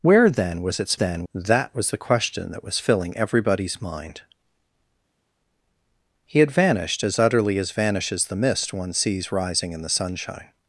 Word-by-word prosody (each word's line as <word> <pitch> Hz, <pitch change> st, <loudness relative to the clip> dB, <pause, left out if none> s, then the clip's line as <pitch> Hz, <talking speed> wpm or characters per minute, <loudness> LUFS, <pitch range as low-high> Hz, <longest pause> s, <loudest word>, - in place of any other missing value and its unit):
Where, 210 Hz, +6 st, +8 dB
then, 85 Hz, -, -3 dB
was 90 Hz, 0 st, -3 dB
its -, -, 0 dB
then? 85 Hz, -1 st, -3 dB
That 105 Hz, +6 st, +1 dB
was -, -, 0 dB
the -, -, -5 dB
question -, -, -1 dB
that -, -, -12 dB
was -, -, -2 dB
filling 90 Hz, -1 st, 0 dB
everybody's 100 Hz, -3 st, 0 dB
mind. 80 Hz, -5 st, -11 dB, 2.0 s
He 150 Hz, -, 0 dB
had 150 Hz, -1 st, +7 dB
vanished 180 Hz, +6 st, +2 dB
as 100 Hz, -1 st, -1 dB
utterly 115 Hz, -4 st, +3 dB
as 95 Hz, -2 st, -3 dB
vanishes 100 Hz, -4 st, 0 dB
the 95 Hz, -, -9 dB
mist 130 Hz, +5 st, 0 dB
one 90 Hz, -3 st, -7 dB
sees 95 Hz, -4 st, -1 dB
rising 90 Hz, -2 st, -1 dB
in 80 Hz, 0 st, -10 dB
the 80 Hz, -, -10 dB
sunshine. 90 Hz, -3 st, -3 dB
95 Hz, 165 wpm, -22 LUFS, 90-115 Hz, 2.0 s, Where